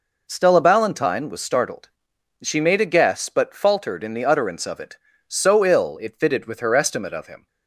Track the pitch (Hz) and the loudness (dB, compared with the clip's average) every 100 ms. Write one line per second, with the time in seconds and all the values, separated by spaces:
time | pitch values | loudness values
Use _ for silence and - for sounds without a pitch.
0 | _ _ _ - 180 175 160 208 220 - | _ _ _ 2 4 6 6 4 0 -2
1 | 92 98 143 - - 127 98 90 _ _ | -4 -4 -8 -12 -4 -2 -2 -8 _ _
2 | _ _ _ _ - 156 160 196 196 170 | _ _ _ _ -6 -2 0 0 2 4
3 | 113 90 - - 127 - 202 202 127 95 | 2 0 -4 -2 -4 0 0 0 -4 -8
4 | 110 113 127 151 107 82 98 82 69 - | -8 -4 0 0 0 -6 -10 -10 -14 -18
5 | _ _ _ - 185 214 185 151 80 - | _ _ _ -2 2 4 4 2 0 -8
6 | 110 _ 156 123 101 113 117 127 - 127 | -14 _ -2 -2 -6 -6 0 0 0 -6
7 | 92 80 73 82 _ _ | -8 -10 -12 -20 _ _